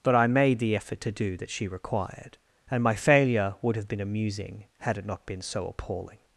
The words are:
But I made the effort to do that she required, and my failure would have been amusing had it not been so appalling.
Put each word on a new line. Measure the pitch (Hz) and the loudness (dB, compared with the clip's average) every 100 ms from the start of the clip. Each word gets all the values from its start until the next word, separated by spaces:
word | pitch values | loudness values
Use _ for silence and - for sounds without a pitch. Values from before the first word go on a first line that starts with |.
But | 131 | 6
I | 123 117 | 6 6
made | 127 139 113 | 6 4 4
the | 117 | 2
effort | 104 - 107 | 0 -2 -6
to | 117 | -6
do | 104 104 92 | -2 -4 -4
that | 101 | -8
she | - 98 | -6 -6
required, | 92 - 110 90 - - - _ _ _ | -6 -4 -4 -4 -10 -18 -20 _ _ _
and | 123 | 0
my | 117 | 2
failure | 107 - 143 131 117 98 98 | 2 6 6 6 2 0 -2
would | 117 | -2
have | 113 101 | -2 -4
been | 101 | -6
amusing | 98 107 107 101 95 101 104 _ | -4 -2 -2 -4 -10 -14 -18 _
had | - 104 | -4 -4
it | |
not | 101 90 | -6 -10
been | - 95 | -8 -10
so | - - 90 | -6 -6 -6
appalling. | - - 90 90 107 _ | -8 -8 -8 -8 -16 _